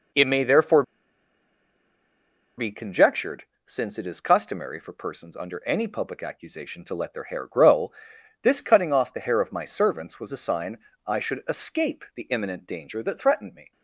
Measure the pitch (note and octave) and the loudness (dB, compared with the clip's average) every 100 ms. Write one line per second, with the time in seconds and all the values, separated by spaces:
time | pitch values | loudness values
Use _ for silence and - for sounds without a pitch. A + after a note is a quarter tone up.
0 | _ C#3+ C3 C3+ B2 C#3+ D#3 D#3 C3+ _ | _ 2 4 2 4 4 6 4 4 _
1 | _ _ _ _ _ _ _ _ _ _ | _ _ _ _ _ _ _ _ _ _
2 | _ _ _ _ _ - A2+ G#2 G#2+ F#2 | _ _ _ _ _ -8 -8 -6 -8 4
3 | A#3+ - F2 C#2+ - _ - - A2 G#2+ | 4 4 -8 -12 -16 _ -10 -6 -6 -6
4 | F2+ E2 - F3 - F#2 C2+ D#2+ - - | -8 -8 2 2 2 -8 -8 -12 -14 -10
5 | F2+ D#2 E2+ - F#2 F2+ A2+ E3+ A3+ - | -10 -10 -14 -12 -10 -8 -4 -2 -2 -4
6 | F#2+ F2 D#2 - E2 D#2+ C#2+ F2 E2 F2 | -6 -6 -10 -10 -14 -12 -12 -14 -8 -6
7 | E2 D2+ C#2+ E2 C2 A#2+ D3+ D#2 F2+ - | -4 -6 -8 -8 -4 6 8 8 0 -8
8 | - - _ _ A#3 C#4 - G#3 E3+ C#3 | -20 -20 _ _ 2 2 4 4 6 0
9 | B2 A2 B2 A2+ F#2+ F2 D#2 - G#3 E2 | 0 -4 0 0 0 -4 -8 0 0 0
10 | E2+ - G#2+ C3+ - E2+ F2+ A#2 _ _ | -10 -12 -10 -6 -2 -2 -4 -10 _ _
11 | - G#2+ - C3 - - - - D#4 - | -4 -2 -2 -4 -4 -4 -2 -2 -2 -4
12 | - - - A#2+ G2+ F#2 - E2+ D2 A2 | -14 -14 -6 -4 -4 -6 -8 -10 -8 -6
13 | B2 - C4+ - G3+ - - _ | -6 0 0 0 -4 -16 -20 _